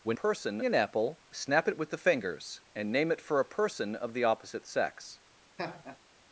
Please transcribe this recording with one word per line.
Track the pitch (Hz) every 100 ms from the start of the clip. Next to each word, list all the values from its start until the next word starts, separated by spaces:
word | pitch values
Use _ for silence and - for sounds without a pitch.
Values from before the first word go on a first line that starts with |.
When | 110
person | 117 208 - 113 104
an | 254
apple, | 160 104 113 117 160 -
snap | - - 147 202
it | 151
with | 156
the | 151
fingers | 185 143 95 78 - - -
and | 110 107
name | 127 160
it | 165
for | - 147
a | 127
person | - 208 - 104
of | 107 120
the | 120
opposite | 117 110 - 113 -
sex. | 135 82 - - - _ _ _ - 165 - - - _ _ _